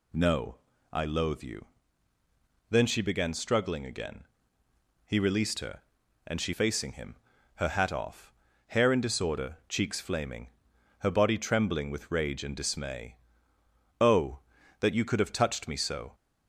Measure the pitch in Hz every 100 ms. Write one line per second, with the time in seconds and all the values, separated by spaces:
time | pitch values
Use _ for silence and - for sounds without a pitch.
0 | _ 80 87 76 57 - _ _ _ -
1 | 78 80 80 73 67 50 - _ _ _
2 | _ _ _ _ _ _ _ 113 120 -
3 | 101 95 85 82 - 113 92 78 67 -
4 | 53 - - _ _ _ _ _ _ _
5 | _ 104 98 101 107 - 60 - _ _
6 | _ _ - 85 - 87 110 - 67 -
7 | 52 - _ _ _ - 85 98 92 67
8 | 52 - - _ _ _ _ 113 123 131
9 | 117 - 87 73 65 - _ - 95 -
10 | - 82 71 58 57 _ _ _ _ _
11 | 101 90 107 110 - 110 104 80 71 71
12 | - 82 73 69 71 71 69 - 69 64
13 | 58 - _ _ _ _ _ _ _ _
14 | 117 104 69 64 _ _ - _ 107 110
15 | 110 110 101 - 123 - - 71 - 69
16 | 60 - _ _